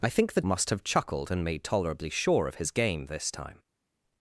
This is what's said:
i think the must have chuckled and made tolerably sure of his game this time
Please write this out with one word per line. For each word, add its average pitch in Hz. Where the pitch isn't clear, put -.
i 117
think 220
the 190
must 92
have 104
chuckled -
and 90
made 82
tolerably 82
sure 107
of 65
his 80
game 92
this 76
time -